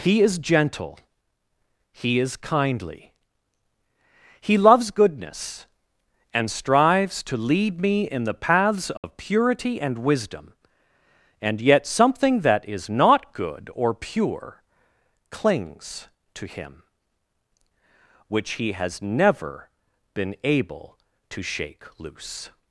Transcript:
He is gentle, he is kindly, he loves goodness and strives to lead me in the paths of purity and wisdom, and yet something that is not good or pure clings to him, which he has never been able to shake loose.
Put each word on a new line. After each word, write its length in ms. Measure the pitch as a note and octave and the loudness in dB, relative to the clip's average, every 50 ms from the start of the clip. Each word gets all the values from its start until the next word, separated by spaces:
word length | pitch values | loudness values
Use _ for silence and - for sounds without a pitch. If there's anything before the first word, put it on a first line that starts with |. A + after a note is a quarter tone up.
| - | 4
He 160 | F3 G3+ A3+ | 4 4 4
is 180 | G3+ A3 F#3 F3 | 4 4 2 -2
gentle, 600 | C#3+ - E3+ D#3 D3+ C#3+ - - F2+ C#2+ C#2+ - _ _ _ _ _ _ _ _ _ _ _ _ _ _ _ _ _ _ | 0 2 4 4 4 2 -2 -6 -10 -10 -12 -18 _ _ _ _ _ _ _ _ _ _ _ _ _ _ _ _ _ _
he 280 | _ - - A#2+ A#2+ B2 | _ -6 -2 0 0 0
is 160 | B2+ C3 - | 0 -2 -6
kindly, 760 | - - - D#3+ D3 C#3 C#3 B2+ G#2+ F#2+ D#2+ D#2 D#2+ - _ _ _ _ _ _ _ _ _ _ _ _ _ _ _ _ _ _ _ _ _ _ _ _ - _ _ | -10 -6 -2 0 0 0 0 -2 -4 -6 -10 -12 -14 -20 _ _ _ _ _ _ _ _ _ _ _ _ _ _ _ _ _ _ _ _ _ _ _ _ -20 _ _
he 160 | - - G#3 | 0 2 2
loves 320 | G3+ G3 G#3+ A#3+ B3 A#3+ G#3 | 8 8 8 8 8 4 -4
goodness 800 | - - G#3 G3 D#3 B2 F2 D2+ - - - - - - - _ _ _ _ _ _ _ _ _ _ _ _ _ - | 2 4 4 4 4 -4 -12 -12 -12 -12 -12 -12 -12 -14 -20 _ _ _ _ _ _ _ _ _ _ _ _ _ -8
and 160 | A#2+ A2+ G#2+ | -8 -6 -6
strives 720 | - - - - C3+ C#3 D3+ D#3+ F3+ F#3+ G3 F#3 - - | -8 -8 -2 2 4 4 4 4 4 2 0 -2 -6 -12
to 160 | - - C#3 | -8 -6 -6
lead 420 | A2+ A2 A#2+ D3+ F#3 G#3+ A3 F3 E3 | -4 0 0 0 0 0 -2 -4 -2
me 300 | F3+ G3+ G3+ G#3 G#3 - | -2 0 0 0 -2 -4
in 140 | C#3 B2+ A#2 | -4 -4 -4
the 100 | G#2+ G#2 | -4 -4
paths 560 | - - - E3+ F3+ G3 G#3 G#3+ F#3+ - - | -4 0 2 2 4 4 2 0 -2 -6 -8
of 260 | - - - - _ | -8 -10 -12 -14 _
purity 640 | - - - G3 A3 A#3 B3 B3 B3 - B3 A#3+ - | -16 -6 -2 0 2 2 2 0 -2 -4 -6 -4 -4
and 200 | D3 C#3 B2 A2+ | -4 -4 -4 -2
wisdom, 540 | A#2+ C#3 D3 C3 A2 - - D2+ D2+ - _ _ _ _ _ _ _ _ _ _ _ _ _ _ _ _ _ _ | 0 0 0 0 0 -8 -14 -16 -16 -20 _ _ _ _ _ _ _ _ _ _ _ _ _ _ _ _ _ _
and 220 | G#2+ G#2+ A2 G#2+ | -4 -2 -2 2
yet 240 | A#2 C3+ C#3+ C#3+ - | 4 4 4 4 4
something 540 | - - - A3+ C4 C4 - - C4+ C4 A#3 | -2 4 4 4 4 4 2 2 2 2 2
that 280 | D#3 B2+ G#2+ G#2+ - | 2 2 2 2 0
is 220 | G#2 G#2 F#2+ F2+ - | -6 -8 -8 -6 -4
not 420 | G#2 A#2+ D#3 A3 C#4 - - _ | 2 4 6 6 6 4 2 _
good 380 | _ - F#2+ D#2+ D2 - - - - | _ -6 -6 -6 -6 -10 -16 -14 -6
or 180 | - B2 A#2 A2+ | -2 -2 -2 -2
pure 720 | _ - - - A3 G#3+ C#3 F2+ - - - - _ _ _ _ _ _ _ _ _ _ _ _ _ _ _ | _ -10 -8 -4 -4 -2 -2 -4 -8 -12 -16 -20 _ _ _ _ _ _ _ _ _ _ _ _ _ _ _
clings 800 | - - - G#3+ F#3+ B2+ F2+ D#2 C#2+ - - - - - - _ _ _ _ _ _ | -14 0 0 0 2 0 -4 -8 -14 -18 -16 -16 -16 -16 -18 _ _ _ _ _ _
to 140 | - G#2 | -14 -14
him, 340 | F#2 - - D#2+ C#2+ C2+ D2 _ _ _ _ _ _ _ _ _ _ _ _ _ _ _ _ _ _ _ _ _ _ _ _ _ _ _ _ _ | -12 -12 -14 -14 -14 -18 -20 _ _ _ _ _ _ _ _ _ _ _ _ _ _ _ _ _ _ _ _ _ _ _ _ _ _ _ _ _
which 260 | _ G#2 A2 G#2 - - | _ -4 -4 -4 -4 -8
he 180 | - A#2 A2 | -6 -6 -6
has 320 | F#2+ F#2 F2+ F2+ - - G2+ | -4 -4 -6 -6 -6 -8 -8
never 680 | G2+ G#2+ C3+ F#3+ G#3 - - D#2 D2 C#2 - - _ _ _ _ _ _ _ _ _ _ | -4 0 4 4 2 2 2 -8 -12 -12 -14 -20 _ _ _ _ _ _ _ _ _ _
been 200 | G#2 G2 F#2+ G2+ _ - | -6 -6 -6 -6 _ -2
able 540 | C#3 D3+ C#3 G#2+ - D2 D#2 - - _ _ _ _ _ _ _ _ | 0 0 0 -2 -4 -10 -16 -16 -20 _ _ _ _ _ _ _ _
to 140 | - F#2+ F2+ | -12 -10 -8
shake 400 | - - - D#2+ D2 D#2+ _ - - _ - | -8 -6 -8 -8 -10 -10 _ -20 -20 _ -16
loose. 520 | D#2+ D2+ D2 - - - - - - - _ _ _ _ | -16 -16 -14 -14 -16 -14 -14 -14 -16 -18 _ _ _ _